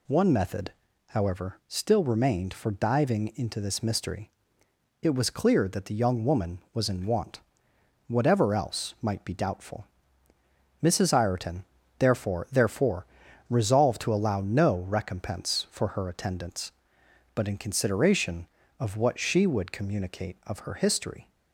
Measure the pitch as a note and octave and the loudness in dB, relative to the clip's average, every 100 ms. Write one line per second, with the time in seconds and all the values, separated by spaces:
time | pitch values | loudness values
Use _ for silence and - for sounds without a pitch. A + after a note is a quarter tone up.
0 | - C#3+ G3 B2 F2 F#2 F#2 _ _ _ | 0 2 4 4 2 -4 -8 _ _ _
1 | _ A2 G2+ F2+ F#2 - _ - - G#3+ | _ 0 0 -2 -6 -10 _ -8 2 2
2 | C#3+ A2 B2+ F2+ F#2 - A2+ G2 A2 C#3 | 4 2 2 0 -4 -4 -6 0 2 2
3 | C#3 G#2+ G#2+ - A2+ A2 G2+ - A2+ A2+ | 2 0 -2 -4 -6 -4 -4 -4 -2 -2
4 | - E2+ G#2+ _ _ _ _ _ _ _ | -4 -10 -12 _ _ _ _ _ _ _
5 | E3 B2+ A#2+ - A3+ A3+ F#2+ G2+ - G#2+ | 0 0 -2 0 4 4 2 -4 -6 0
6 | A#2+ A#2+ A2+ C#3+ F2 F2 _ A#2 G#2 F#2 | 0 2 2 0 0 -8 _ -4 -2 -4
7 | F#2+ A2+ - - _ _ _ _ _ _ | -2 -2 -4 -14 _ _ _ _ _ _
8 | - A#2+ B2+ G3+ A#2 G#2 - - - - | -2 2 4 4 4 2 0 -6 -10 -4
9 | A2 G2 - F2+ G2 F#2+ - - - _ | -4 -2 -6 -4 -4 -4 -12 -14 -16 _
10 | _ _ _ _ _ _ _ _ D#3+ - | _ _ _ _ _ _ _ _ 0 4
11 | F3+ C3+ G#2+ F#2 F2 F2 - _ _ _ | 4 4 4 0 -4 -8 -14 _ _ _
12 | C3 B2 A2 F2 - C3 A2+ - C3+ F2 | 4 4 0 -4 0 2 2 2 -2 -2
13 | - _ - - _ A#2+ G#2+ C3 D3 A2 | -10 _ -20 -20 _ 0 4 4 4 2
14 | - G#2+ G#2+ G2+ G2 B2 E3 F2+ F#2 G#2 | -2 0 0 -2 0 2 4 2 -2 -2
15 | - F2+ - F2+ - - - - G#2+ - | -2 -8 -8 -8 -4 -4 -6 -4 -4 -2
16 | F#2 F2 G2+ F2+ F2 - - _ _ _ | -6 -6 -6 -6 -8 -10 -12 _ _ _
17 | _ _ _ - G#2 G2 G2+ - A2+ G2 | _ _ _ -4 -2 -4 -4 -2 0 2
18 | E3+ G3 - E2+ E2 _ _ _ A2 G#2 | 4 2 -2 -6 -10 _ _ _ -6 0
19 | A#2 - - F3+ G3 A#2+ F2 - G2+ G#2 | 0 0 0 2 2 0 -4 -6 -4 -4
20 | F#2 - F2+ - - A2 - - G3+ - | -4 -6 -10 -10 -10 -8 -8 -2 0 0
21 | - - - _ _ | -6 -12 -20 _ _